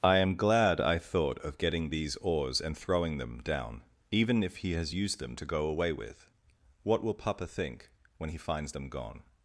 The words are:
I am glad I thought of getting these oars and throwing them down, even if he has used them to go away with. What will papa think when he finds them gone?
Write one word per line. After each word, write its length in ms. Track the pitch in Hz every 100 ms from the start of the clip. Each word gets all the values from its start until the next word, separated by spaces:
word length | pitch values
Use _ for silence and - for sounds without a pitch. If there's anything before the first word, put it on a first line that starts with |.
I 140 | 92 95
am 180 | 95
glad 460 | 95 104 113 104 85
I 160 | 62 85
thought 400 | - 92 71 -
of 140 | 76 -
getting 300 | 85 82 80
these 260 | 78 76 -
oars 380 | 92 80 65 64
and 160 | 80
throwing 440 | 78 - 90 85 73
them 200 | 60 58
down, 400 | - 73 58 57 - _ _
even 320 | 107 113 120
if 160 | 95 -
he 140 | 95
has 240 | 85 78
used 260 | 87 101 -
them 160 | 62 60
to 100 | 82
go 220 | 78 76
away 240 | 78 85
with. 380 | 67 53 - - _ _ _ _ _
What 200 | 104 113
will 100 | 110
papa 320 | 101 110 101 87
think 440 | - 78 60 - _ _ _
when 120 | 78
he 100 | 80
finds 360 | - 78 73
them 180 | 73 67
gone? 320 | 65 57 58 _ _